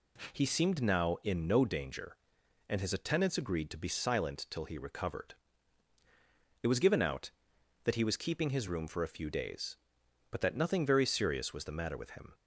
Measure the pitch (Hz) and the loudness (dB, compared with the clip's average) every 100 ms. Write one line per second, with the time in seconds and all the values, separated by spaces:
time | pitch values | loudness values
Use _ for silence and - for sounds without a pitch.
0 | _ - - - 139 - 175 165 113 92 | _ -16 -12 -2 0 2 2 4 4 4
1 | 85 87 104 90 82 113 120 76 67 - | 4 0 0 0 4 6 6 2 -4 -8
2 | - - _ _ _ _ - 104 95 95 | -10 -16 _ _ _ _ -4 -2 -2 -4
3 | - 165 190 - 117 85 76 80 87 - | 0 0 2 -2 0 -2 -2 -6 -6 -2
4 | - 120 78 71 - - 76 78 69 - | 0 0 0 -4 -8 -8 -6 -8 -8 -6
5 | 87 - - - _ _ _ _ _ _ | -6 -6 -12 -20 _ _ _ _ _ _
6 | _ _ _ _ _ _ 120 123 190 190 | _ _ _ _ _ _ 0 4 4 4
7 | 80 67 - _ _ _ _ _ - 113 | 2 0 -8 _ _ _ _ _ -2 2
8 | 110 - - 160 156 135 101 85 80 85 | 0 0 -4 -2 0 -2 -2 -4 -2 -2
9 | 85 - 76 73 57 50 - - _ _ | -4 -4 -4 -2 -4 -6 -10 -10 _ _
10 | _ _ _ - 92 123 160 190 139 135 | _ _ _ -2 0 0 0 2 4 4
11 | 131 - 98 67 - 73 78 78 82 69 | 4 2 2 0 -4 -8 -6 -4 -4 -6
12 | 57 - - - | -10 -14 -18 -20